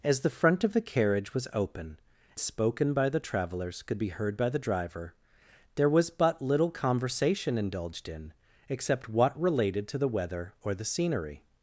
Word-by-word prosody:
As 140 -2 +3
the 165 - +3
front 170 +5 +4
of 220 -3 +3
the 230 - +4
carriage 105 - +1
was 130 -1 -2
open, 90 -6 -4 0.4
spoken 120 +6 +1
by 135 -1 +3
the 160 - 0
travelers 90 - -4
could - - -5
be 110 -2 -2
heard 105 +3 -4
by 120 +2 +1
the 150 - -1
driver, 85 - -4 0.6
there 145 0 +5
was 165 +2 +4
but 165 -2 +2
little 145 +6 +2
conversation 125 - 0
indulged 95 -5 -5
in 80 0 -12 0.4
except 130 -1 -2
what 120 +6 +3
related 110 - +1
to 140 - -4
the 140 0 +2
weather 90 -5 -4
or 100 -1 -3
the 110 - -9
scenery. 110 - -1
120 Hz, 175 wpm, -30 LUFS, 95-145 Hz, 0.6 s, there